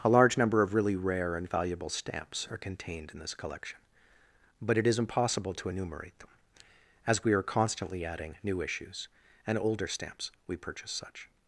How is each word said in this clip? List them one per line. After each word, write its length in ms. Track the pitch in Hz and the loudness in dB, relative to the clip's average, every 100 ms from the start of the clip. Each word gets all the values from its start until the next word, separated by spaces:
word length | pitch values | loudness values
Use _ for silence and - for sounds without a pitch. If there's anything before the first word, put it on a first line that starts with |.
A 60 | 113 | 8
large 260 | 123 127 | 8 8
number 280 | 135 117 107 | 6 4 4
of 100 | 98 | 4
really 220 | 107 104 | 2 2
rare 400 | 95 92 92 87 | 0 0 0 0
and 120 | 85 87 | -2 -2
valuable 420 | 85 90 85 80 | -2 -2 -4 -6
Stamps 580 | - - 80 80 - - | -6 -6 -8 -8 -10 -8
are 80 | 113 | -10
contained 540 | 98 92 - 82 78 | -10 -10 -10 -10 -12
in 60 | 76 | -12
this 160 | 80 | -12
collection; 420 | - 80 73 - - _ _ _ _ _ _ _ _ | -8 -8 -8 -12 -16 _ _ _ _ _ _ _ _
but 180 | 107 113 | 2 4
it 100 | 113 | 4
is 100 | 113 | 4
impossible 560 | 113 - 120 - 95 | 2 2 2 0 -4
to 160 | 90 95 | -6 -6
enumerate 500 | 92 90 73 - _ | -4 -6 -8 -12 _
them, 100 | - _ _ _ - _ _ _ | -20 _ _ _ -20 _ _ _
as 200 | - 113 | 0 2
we 80 | 117 | 4
are 100 | 101 | 4
constantly 600 | - 113 110 - 90 90 | 4 2 2 2 -6 -6
adding 320 | 82 82 78 78 | -6 -6 -8 -6
New 180 | 101 92 | -4 -2
Issues 480 | 76 - - - - _ _ _ | -4 -6 -10 -12 -14 _ _ _
and 140 | - 110 | -2 0
Older 300 | 107 110 - | 0 0 -4
Stamps 420 | - 76 - - _ - | -4 -10 -10 -14 _ -8
we 80 | |
purchase 380 | 87 - 73 - | -8 -6 -10 -10
such. 360 | - - - - _ | -10 -12 -18 -20 _